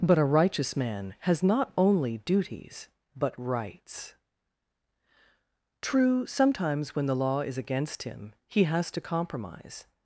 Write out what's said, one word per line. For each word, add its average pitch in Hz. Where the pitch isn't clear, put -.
But 170
a 151
righteous 151
man 104
has 175
not 220
only 180
duties -
but 131
rights. 123
True, 254
sometimes, 165
when 143
the 135
law 135
is 131
against 135
him, 107
he 208
has 170
to -
compromise. -